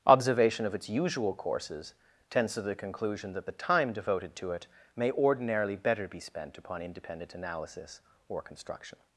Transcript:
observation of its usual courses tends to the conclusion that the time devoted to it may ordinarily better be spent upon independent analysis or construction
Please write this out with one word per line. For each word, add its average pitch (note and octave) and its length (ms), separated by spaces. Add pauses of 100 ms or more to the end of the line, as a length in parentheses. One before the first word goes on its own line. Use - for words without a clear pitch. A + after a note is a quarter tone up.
observation A#2+ 580
of G2 80
its G2+ 160
usual A#2+ 440
courses - 600 (380)
tends A2+ 240
to A#2 60
the G2+ 120
conclusion G2+ 600
that F#2 140
the F#2+ 80
time D#3+ 380
devoted G2 440
to F#2 160
it E2+ 160 (280)
may A#2+ 160
ordinarily A#2 640
better G#2 320
be F2 120
spent D2+ 380
upon F2 240
independent F2 540
analysis E2 680 (280)
or F2+ 140
construction - 560 (180)